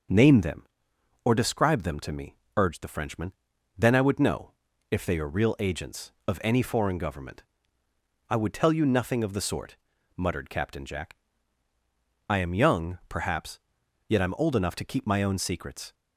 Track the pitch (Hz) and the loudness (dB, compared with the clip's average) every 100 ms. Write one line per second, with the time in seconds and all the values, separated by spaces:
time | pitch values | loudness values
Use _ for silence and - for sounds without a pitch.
0 | _ 95 143 127 82 - - _ _ _ | _ 6 10 8 6 -6 -16 _ _ _
1 | _ _ 123 113 113 - 151 143 85 73 | _ _ 0 2 0 2 2 2 -2 -6
2 | - 73 69 _ _ - 92 - 80 - | -6 -8 -10 _ _ 0 0 -2 -12 -8
3 | 73 - 85 _ _ _ _ - 117 127 | -8 -8 -10 _ _ _ _ 2 4 4
4 | 139 131 135 67 - _ _ _ _ 104 | 2 2 0 0 -10 _ _ _ _ -4
5 | - 82 76 85 110 - 98 85 65 - | -2 -2 -2 0 0 0 -2 -2 -8 -14
6 | - _ - 90 110 123 - 120 101 90 | -18 _ -8 -4 0 0 2 0 0 -2
7 | 80 71 65 - _ _ _ _ _ _ | -6 -8 -14 -16 _ _ _ _ _ _
8 | _ _ _ 117 107 - 160 160 143 123 | _ _ _ -2 -2 2 2 4 2 2
9 | 117 123 107 98 - 76 - - _ _ | 0 -2 -2 -4 -4 -6 -8 -18 _ _
10 | _ - 90 73 65 - 71 69 67 71 | _ -4 -2 -2 -6 -6 -6 -8 -10 -10
11 | 76 - _ _ _ _ _ _ _ _ | -12 -18 _ _ _ _ _ _ _ _
12 | _ _ - 101 87 90 151 98 82 90 | _ _ -2 -2 0 2 2 2 -4 -10
13 | - 90 95 80 - - _ _ _ _ | -12 -8 -4 -4 -6 -20 _ _ _ _
14 | _ 107 92 95 160 123 87 - - 135 | _ 0 0 0 0 2 -2 -4 -6 -6
15 | 104 101 101 95 - 90 71 - - _ | -2 0 0 -2 -4 -6 -8 -14 -18 _
16 | _ | _